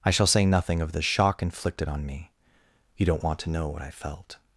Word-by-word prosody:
I 95 - +3
shall 100 +2 +4
say 100 +2 +6
nothing 90 -3 +2
of 80 0 -4
the 75 - -4
shock 100 +5 +3
inflicted 85 -2 -4
on 75 -1 -6
me: 70 0 -12 0.7
you 100 - +1
don't 80 -2 0
want 80 0 -2
to 85 - -6
know 80 -1 -3
what 75 - -9
I - - -11
felt. - - -12
85 Hz, 235 wpm, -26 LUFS, 80-95 Hz, 0.7 s, say